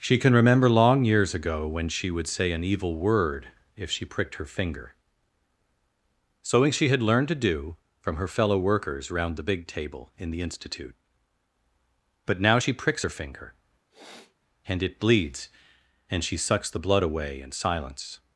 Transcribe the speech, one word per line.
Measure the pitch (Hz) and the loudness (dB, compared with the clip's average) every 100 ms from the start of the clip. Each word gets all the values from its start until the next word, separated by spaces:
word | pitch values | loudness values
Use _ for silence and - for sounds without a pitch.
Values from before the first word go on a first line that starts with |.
She | - 127 | 2 2
can | 135 | 6
remember | 120 120 127 127 | 6 6 6 6
long | 113 117 135 | 6 6 6
years | 117 107 95 | 4 4 2
ago | 87 82 78 | -2 -4 -4
when | 78 80 82 | -4 -4 -4
she | - 92 | -4 -4
would | 85 80 | -4 -4
say | - 90 | -2 -2
an | 82 | -2
evil | 90 98 92 80 | -2 -2 -2 -2
word | 95 113 82 69 - _ _ - | 2 2 0 -4 -12 _ _ -14
if | 92 | -8
she | - | -6
pricked | - - 98 | -6 -6 -6
her | - | -6
finger | 76 - 90 67 58 _ _ _ _ _ _ _ _ _ _ _ _ _ _ _ | -8 -4 -4 -6 -12 _ _ _ _ _ _ _ _ _ _ _ _ _ _ _
sewing | - 123 143 | 2 4 4
she | - 147 | 2 2
had | 135 | 2
learned | 107 120 143 | 4 2 2
to | |
do | 156 113 78 73 82 _ _ | 0 0 0 -6 -14 _ _
from | - | -6
her | 80 92 | -4 -4
fellow | - 107 98 | 0 2 2
workers | 92 104 - 69 65 | 2 0 -2 -8 -6
round | 87 85 | -4 -2
the | 78 | -4
big | 78 92 85 | -4 -4 -6
table | - 76 71 - - | -8 -8 -10 -16 -12
in | 87 | -8
the | 82 | -6
Institute. | 85 - - - 65 - _ _ _ _ _ _ _ _ _ _ _ _ | -6 -8 -12 -12 -14 -16 _ _ _ _ _ _ _ _ _ _ _ _
But | - 92 | -4 2
now | 104 117 | 4 4
she | 127 | 2
pricks | - - 151 | -2 -4 -2
her | 85 | -6
finger, | - 73 - - _ _ _ _ _ - - - _ _ _ - | -6 -12 -12 -18 _ _ _ _ _ -20 -20 -20 _ _ _ -6
and | 92 | -2
it | 90 - | -2 0
bleeds, | 107 113 76 - - _ _ _ _ _ _ | 4 4 2 -8 -16 _ _ _ _ _ _
and | 92 | -4
she | - 87 | -4 -6
sucks | - 104 - | 0 0 0
the | 98 | -6
blood | 85 98 | 2 2
away | 85 78 73 67 | 2 -2 -6 -8
in | 67 | -12
silence. | - 92 85 65 65 - - _ | -4 -2 -2 -4 -12 -16 -18 _